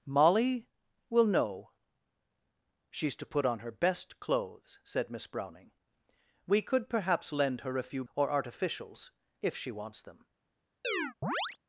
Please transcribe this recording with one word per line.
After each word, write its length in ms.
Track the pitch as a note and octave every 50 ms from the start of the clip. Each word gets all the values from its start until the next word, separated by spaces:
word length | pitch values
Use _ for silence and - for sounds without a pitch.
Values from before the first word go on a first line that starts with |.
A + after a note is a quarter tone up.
| _
"Molly 600 | C#3 C#3 C#3+ D3+ E3+ F#3+ A3 A#3+ B3+ B3+ A#3+ - _ _ _ _ _ _ _ _ _
will 180 | A#3 A#3 A3+
know 440 | G#3+ F#3+ D#3 A#2+ G#2 F#2+ F#2+ G2+ - _ _ _ _ _ _ _ _ _ _ _ _ _ _ _ _ _ _ _ _ _ _ _ _
she's 260 | - - D#3 D3 -
to 80 | - D3
put 200 | - - D3 C3+
on 140 | B2+ A#2 G#2
her 120 | A2 A#2
best 480 | A2+ _ E3+ F#3 F3+ - - _ - _
clothes," 600 | - - C#3+ A#2+ G2+ F#2 F#2 F#2 _ - - - _
said 280 | - - C3+ A#2 -
Miss 160 | A#2 G#2+ -
Browning. 440 | - - A#2 G2 F#2 E2 F2+ F#2+ - _ _ _ _ _ _ _ _ _ _ _ _ _ _ _
"We 140 | - G3 G#3+
could 280 | G#3 - C4 B3+ G#3+ _
perhaps 420 | - A3 E3+ F#3 F3+ - - -
lend 300 | D3+ C#3+ C#3+ C3+ B2+ A#2+
her 160 | - C3+ B2+
a 60 | C3 B2
few 200 | - - C3 B2+ - _
or 160 | - C#3+ C3
artificials, 840 | C#3 D3 - B2 - - F#3+ D#3+ - - G#2 F#2 - - - - _ _ _ _ _ _
if 160 | - F3+ -
she 160 | - - C#3
wants 300 | G#2+ G#2+ G#2 A2 G2+ -
them." 240 | - - F2 _ _ _ _ _ _ _ _ _ _ _ _ _ - A#4+ - F4 D4+ B3+ A#3 _ - F#3+ D#4+ D5 - - - _ _